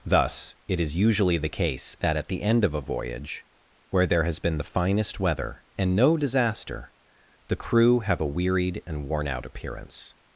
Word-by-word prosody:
Thus - - +3
it 90 - -2
is 80 -2 -2
usually 100 -3 +3
the 80 -1 -3
case 80 -5 0
that 80 - 0
at 75 0 -5
the 95 - -5
end 110 +1 +3
of 85 - -1
a 75 - -3
voyage, 65 +2 -7 0.4
where 90 -1 +2
there 85 -1 +2
has 80 0 +1
been 80 -2 -1
the 75 - -3
finest 100 +6 0
weather, 90 -6 -3
and 95 -2 +1
no 135 +10 +5
disaster, 130 -6 -1 0.6
the - - 0
crew 120 +1 +4
have 100 -6 -1
a - - 0
wearied 90 +4 -1
and 75 -4 -7
worn 75 -1 -2
out 65 -3 -5
appearance. - - -1
90 Hz, 185 wpm, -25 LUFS, 75-105 Hz, 0.6 s, no